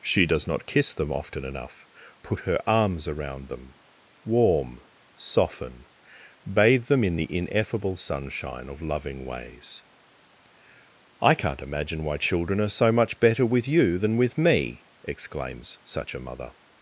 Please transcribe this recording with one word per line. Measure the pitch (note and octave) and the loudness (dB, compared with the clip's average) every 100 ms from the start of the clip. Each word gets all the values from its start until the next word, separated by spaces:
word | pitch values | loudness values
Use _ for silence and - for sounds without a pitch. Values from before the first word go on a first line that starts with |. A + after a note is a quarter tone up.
She | - - | 0 2
does | E2+ D#2+ E2 | 4 2 0
not | E2 | -4
kiss | - D3 C#3+ | 0 0 0
them | - D2 | -2 -2
often | C2+ - - | -2 -4 -8
enough, | C2+ C2+ A#1+ - - - - _ | -8 -8 -12 -16 -20 -20 -20 _
put | - G#2 | -6 -4
her | - E2+ | 0 -2
arms | - A2 G#2 E2+ D#2+ | 2 2 2 0 -6
around | D2+ C#2+ C2+ C2+ | -6 -6 -8 -10
them, | B1+ C2 - _ _ _ _ | -10 -12 -20 _ _ _ _
warm, | G#2+ A#2 A2 D#2+ B1+ B1 - _ _ - | 0 4 4 4 0 -12 -20 _ _ -12
soften, | - - F#2 - B1+ B1 - _ - - - _ - | 0 2 2 -2 -12 -12 -20 _ -20 -20 -20 _ -2
bathe | G2 A2 B2+ | 4 6 4
them | A#2 C#3 | 4 2
in | G2+ E2 | 4 0
the | D#2+ F2 | -2 -2
ineffable | F2 G#2+ G#2+ A2 G2 F#2 | 0 0 0 -2 -2 -4
sunshine | - D2 C#2 - C#2 B1+ B1+ | -4 -4 -4 -8 -8 -10 -10
of | C#2 | -8
loving | D#2 D2 C#2+ C2+ C2 | -4 -4 -4 -8 -8
ways. | B1 A#1+ B1 - - _ _ _ _ _ _ _ _ - - _ _ _ _ | -8 -10 -16 -14 -14 _ _ _ _ _ _ _ _ -20 -20 _ _ _ _
"I | A#2 | 4
can't | D#3+ E2+ C#2 | 4 0 -4
imagine | C2+ C#2+ D2 D#2+ | -6 -4 -4 -2
why | D2+ D2 | -2 -2
children | - F2 F2 G2 | 0 0 0 0
are | G#2 | 0
so | - A#2 | 4 4
much | A#2 A2+ - | 6 2 4
better | A#2 A#2 | 4 4
with | A#2 B2 B2 | 2 2 2
you | D#3+ G#2+ F2+ | 4 4 2
than | G#2+ A2+ | 2 2
with | B2 - | 2 4
me," | E3 E2+ B1+ A#1+ _ _ | 4 4 0 -8 _ _
exclaims | - D2 - D2+ C2 B1 A#1 - | -10 -8 -6 -6 -8 -8 -12 -12
such | - - A1 | -8 -6 -6
a | C2+ | -10
mother. | B1+ B1+ B1 - _ _ | -10 -12 -12 -16 _ _